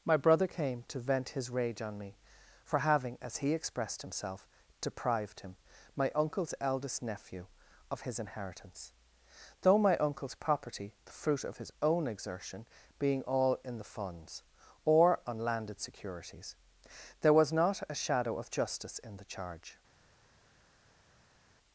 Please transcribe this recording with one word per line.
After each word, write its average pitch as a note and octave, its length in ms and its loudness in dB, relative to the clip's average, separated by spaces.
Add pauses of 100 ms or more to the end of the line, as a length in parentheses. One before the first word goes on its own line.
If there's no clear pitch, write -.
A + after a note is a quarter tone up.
My D#3+ 140 4
brother D#3+ 300 6
came C3 360 -4
to - 160 -6
vent C3 300 0
his B2 220 -4
rage A#2+ 280 -2
on G#2+ 200 -6
me, G2+ 180 -10 (480)
for D3 140 2
having, C3 420 2
as B2 160 -8
he C#3+ 160 2
expressed - 480 -4
himself, F#2+ 460 -8 (320)
'deprived A2+ 640 -2
him, F#2 160 -12 (380)
my C#3 200 2
uncle's D#3 440 0
eldest C3+ 440 -2
nephew, G2+ 420 -6 (460)
of C#3 100 -4
his B2 160 -6
inheritance;' G2 760 -10 (680)
though F#3+ 160 8
my G3+ 200 6
uncle's C#3+ 360 -2
property, - 600 -2 (100)
the - 60 -20
fruit - 320 -2
of - 140 -8
his G#2 140 -10 (120)
own D#3+ 240 2
exertion, G2+ 600 -8 (300)
being C#3 240 2
all C3 420 2
in B2 140 -6
the G#2 60 -8
funds, F2 580 -8 (440)
or D#3+ 420 6
on A#2 100 -4
landed A2+ 420 -2
securities, - 760 -10 (640)
there D3+ 140 6
was D3+ 200 6
not E3+ 340 2
a D#3 60 -8
shadow A#2+ 460 0
of A#2+ 100 -8
justice - 480 -4
in G#2 200 -12
the G2 80 -14
charge. F2 520 -10 (2000)